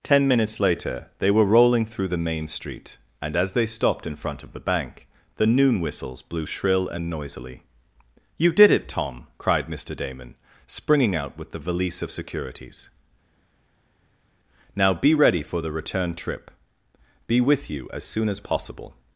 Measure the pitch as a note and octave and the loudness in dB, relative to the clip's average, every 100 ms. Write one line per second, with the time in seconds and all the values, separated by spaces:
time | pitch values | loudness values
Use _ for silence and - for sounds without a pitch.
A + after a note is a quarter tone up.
0 | - C#3+ C#3 A#2+ G#2+ - G2 E2 - B1 | 4 4 6 2 2 2 2 2 -2 -6
1 | - _ G2 G#2 G2 A2+ B2 A#2+ A2 - | -10 _ 2 4 6 6 6 4 -2 -4
2 | F#2 E2+ E2 D#2+ D#2 - D#2 A#1 - - | -2 0 -2 -4 -6 -8 -8 -10 -14 -20
3 | _ _ D#2 E2+ F#2 B2 A2 - A#2 - | _ _ -4 -2 0 0 -2 0 0 -2
4 | E2+ D2 E2 C#2 - C#2 D#2+ F2+ C2 - | -6 -6 -8 -8 -12 -8 -2 -2 -4 -14
5 | - _ _ _ G#2+ B2+ C#3 G#2+ E2 C#2+ | -20 _ _ _ 2 4 4 2 -2 -4
6 | C2 B1+ - E2 D#2 - F#2+ F#2 F#2 F2 | -6 -10 -8 -6 -6 -2 0 0 0 -6
7 | E2+ D#2+ C#2+ - B1+ C2 _ _ _ _ | -6 -6 -6 -8 -10 -14 _ _ _ _
8 | _ _ _ _ E3+ G3 G#3 B2+ - - | _ _ _ _ 2 8 8 6 0 -4
9 | C#2+ B1 - _ - E2 C#2+ D#2 - D2 | -4 -8 -18 _ 0 0 0 -8 -8 -6
10 | C#2 C2 A#1+ - _ _ - - - D3 | -6 -8 -14 -18 _ _ -8 -8 2 4
11 | A#2 E2+ C#2+ - D#2 E2 D2+ F2 F#2 - | 4 2 -4 -8 -10 -6 -2 0 0 -2
12 | E2 - - E2 C2+ - B1+ - - _ | -4 -6 -6 -6 -6 -10 -10 -10 -12 _
13 | _ _ _ _ _ _ _ _ _ _ | _ _ _ _ _ _ _ _ _ _
14 | _ _ _ _ _ _ _ - G2 F2+ | _ _ _ _ _ _ _ 0 2 4
15 | C#3+ D#3 C#3 F2+ - F2 D#2+ D#2 - F#2+ | 2 6 4 4 -2 -4 -2 -4 -4 -4
16 | F2+ E2 - C#2+ - _ _ _ _ _ | -4 -4 -6 -8 -12 _ _ _ _ _
17 | _ _ - A#2+ B2 D3 - C#2+ B1 D2+ | _ _ 0 2 4 2 -2 -8 -6 -6
18 | - A2 A2 G2 - D2+ - A1+ A1 - | -2 0 -2 -4 -2 -4 -4 -12 -16 -18
19 | _ | _